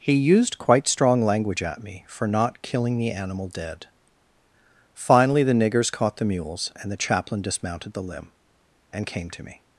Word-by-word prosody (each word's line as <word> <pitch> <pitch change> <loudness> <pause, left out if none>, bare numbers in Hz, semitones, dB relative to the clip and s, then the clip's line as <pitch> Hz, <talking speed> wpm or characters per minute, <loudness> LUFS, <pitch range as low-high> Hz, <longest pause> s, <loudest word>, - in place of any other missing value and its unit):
He 145 - +2
used 180 - +4
quite 125 +3 +4
strong 125 -3 +4
language 105 -3 0
at 90 +6 -7
me 95 -4 -16
for 115 - -5
not 110 +4 -1
killing 120 -2 -2
the 115 0 -2
animal 95 -1 -7
dead. 80 -3 -11 1.1
Finally 130 +3 +5
the 130 - +2
niggers 115 +1 +2
caught 110 -2 -2
the - - -5
mules 90 -5 -4
and 100 - -9
the 100 - -6
chaplain 100 +3 -2
dismounted 90 -1 -6
the 100 - -8
limb, 90 -1 -13 0.6
and 105 0 -6
came 85 -1 -8
to - - -13
me. - - -18
105 Hz, 180 wpm, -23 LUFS, 95-120 Hz, 1.1 s, Finally